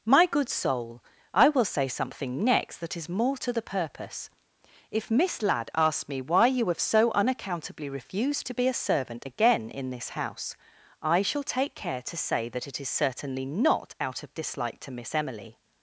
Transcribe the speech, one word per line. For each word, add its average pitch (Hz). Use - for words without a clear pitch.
"My 285
good 294
soul, 123
I 233
will 247
say 139
something 131
next 226
that 170
is 156
more 233
to -
the 226
purpose. -
If -
Miss 285
Ladd 135
asks 156
me 135
why 170
you 254
have 170
so 226
unaccountably 185
refused 190
to 240
be 247
a 254
servant 135
again 143
in 131
this 123
house, 117
I 165
shall 285
take 269
care 135
to -
say 120
that -
it 135
is 139
certainly 135
not 180
out 131
of -
dislike 135
to 131
Miss 120
Emily." 117